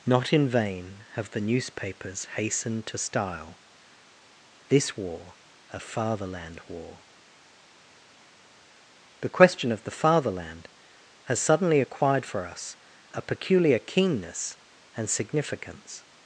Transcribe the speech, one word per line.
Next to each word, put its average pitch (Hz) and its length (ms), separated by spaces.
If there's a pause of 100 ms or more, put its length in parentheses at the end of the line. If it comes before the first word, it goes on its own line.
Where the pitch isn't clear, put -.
Not 127 280
in 147 160
vain 101 640
have 113 180
the 113 120
newspapers 101 840 (100)
hastened 110 520
to - 100
style 87 600 (1080)
this 139 280
war 90 380 (360)
a 95 80
Fatherland 92 880
War. 82 340 (2250)
The 123 100
question 175 420
of 107 120
the 104 80
Fatherland 92 800 (540)
has 120 160
suddenly 160 420
acquired 135 460
for 92 200
us - 300 (360)
a - 120
peculiar 160 560
keenness 135 800 (380)
and 110 140
significance. - 960 (220)